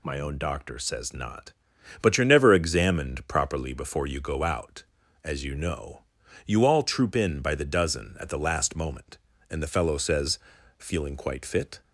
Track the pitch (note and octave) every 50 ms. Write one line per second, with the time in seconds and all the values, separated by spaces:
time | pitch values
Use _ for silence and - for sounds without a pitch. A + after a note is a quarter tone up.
0 | - D#2 C#2 C#2 D2 D2 D2 C2+ D#2 D2+ C#2+ C2+ - - A#1 - - - - A#1
1 | A#1+ - - B1+ B1 A#1 - - - - _ _ _ _ _ _ _ - - -
2 | - A2 G2+ - B2 C3 D3 D3 C3 A#2 G2 F2+ D#2+ D#2+ E2+ F2 F2 F#2+ F#2 D#2+
3 | C#2+ C2 C2 B1 - - - D2+ C#2 C#2 D2 C2+ B1+ C2 B1 C2+ C#2 - - D#2
4 | C#2 C#2 C2 C2+ C2 C#2+ C#2+ C2+ D2+ E2+ D#2 A1+ - - _ - - _ _ _
5 | _ _ _ _ - D#2 D2+ C2+ C2+ C#2 C#2 C#2+ D#2+ E2+ D2 - G#1+ A1 - -
6 | _ _ _ _ _ _ - - - - G#2 G#2+ A#2+ C#3 D#3 D#3 C#3 - - -
7 | B2+ G#2 - A#2+ G#2 F2+ D2+ C#2 C2+ D2 D2+ C#2+ D2 C#2+ C#2+ F2 F2 D#2+ C#2+ B1
8 | G#1 G#1 - - - - D2+ C#2 D2+ D#2+ E2 D2 - - - E2+ D#2+ D#2 C2 -
9 | - _ - _ _ _ _ _ _ _ - D#2+ D2+ D2+ - F#2 E2+ E2 D2+ D2
10 | - - D#2+ D2 C#2+ C#2+ - - _ - - - _ - _ _ - - F#2 D#2+
11 | D2 C#2+ C#2+ C#2+ - C#2 C2+ C2+ - - - F#2+ C3+ - - - _ _